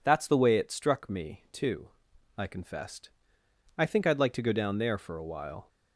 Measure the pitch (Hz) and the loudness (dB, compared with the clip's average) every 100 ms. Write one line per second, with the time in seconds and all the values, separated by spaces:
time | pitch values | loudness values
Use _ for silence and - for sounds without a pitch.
0 | - 151 - 143 127 110 - - 147 135 | 4 2 4 6 6 6 2 -2 0 0
1 | - 95 78 101 _ - 139 78 - _ | -2 -8 -8 -12 _ -4 -4 -4 -10 _
2 | _ - _ - 98 92 90 80 - - | _ -20 _ -10 -8 -8 -10 -10 -10 -14
3 | - _ _ _ _ _ _ - 160 220 | -20 _ _ _ _ _ _ -2 0 2
4 | 180 143 131 - 117 107 104 101 117 101 | 2 2 2 2 0 0 0 0 0 -2
5 | - 82 80 78 73 - - _ _ | -6 -10 -8 -8 -8 -12 -16 _ _